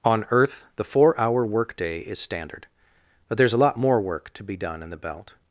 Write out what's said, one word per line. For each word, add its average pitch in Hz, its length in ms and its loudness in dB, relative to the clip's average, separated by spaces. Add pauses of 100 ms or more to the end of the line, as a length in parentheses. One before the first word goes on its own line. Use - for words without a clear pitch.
On 110 280 2
Earth, 127 340 2 (120)
the 107 60 -4
four 151 360 4
hour 117 260 0
workday 104 540 -4
is 101 180 -10
standard, - 480 -10 (640)
but 113 80 -2
there's 123 160 6
a 120 100 4
lot 143 140 2
more 123 240 2
work 90 320 -6
to - 100 -16
be 98 140 -8
done 82 240 -8
in 82 80 -14
the 82 80 -12
Belt. 80 380 -12 (160)